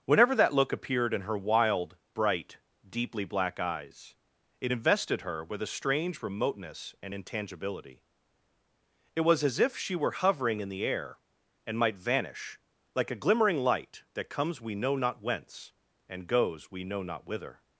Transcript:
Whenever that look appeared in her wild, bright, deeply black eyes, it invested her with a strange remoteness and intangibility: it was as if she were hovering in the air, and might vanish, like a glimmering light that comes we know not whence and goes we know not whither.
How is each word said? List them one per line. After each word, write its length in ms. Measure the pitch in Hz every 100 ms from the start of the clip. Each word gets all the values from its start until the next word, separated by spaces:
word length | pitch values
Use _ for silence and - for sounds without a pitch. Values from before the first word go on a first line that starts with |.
Whenever 280 | - 160 247
that 200 | 240 180
look 200 | 139 135
appeared 400 | 113 - 127 120
in 80 | 107
her 160 | 95 104
wild, 580 | 98 113 113 98 85 - _
bright, 420 | - 107 92 - - _ _ 98
deeply 360 | 113 120 110
black 360 | 98 101 92 92
eyes, 560 | 90 80 71 - - _ _ _ _ _
it 140 | 127
invested 520 | 123 135 208 - 117
her 200 | 92 80
with 180 | 80 104
a 60 | 104
strange 560 | - 135 143 175 -
remoteness 720 | 139 101 131 113 85 78 - -
and 140 | 95
intangibility: 920 | 98 95 110 104 85 98 95 71 64 _ _ _ _ _ _ _ _ _ _ _ -
it 60 |
was 200 | 160 156
as 160 | 143 123
if 200 | 254 -
she 180 | - 180
were 160 | 139
hovering 480 | - 190 156 123 107
in 80 | 98
the 160 | 95
air, 360 | 117 110 69 - _ _ _ _ -
and 140 | 113
might 160 | 117 98
vanish, 640 | 92 127 82 - - - _ _ _
like 160 | 127 120
a 120 | 120
glimmering 380 | 135 233 214 160
light 400 | 127 95 - - _ -
that 120 | 95
comes 320 | - 156 147
we 160 | 113 104
know 220 | 131 139
not 240 | 123 107
whence 500 | 104 95 - - - _ _ _ -
and 180 | 92 87
goes 420 | 120 104 80 -
we 140 | 92
know 180 | 92 101
not 240 | 90 78 90
whither. 360 | 104 73 60 _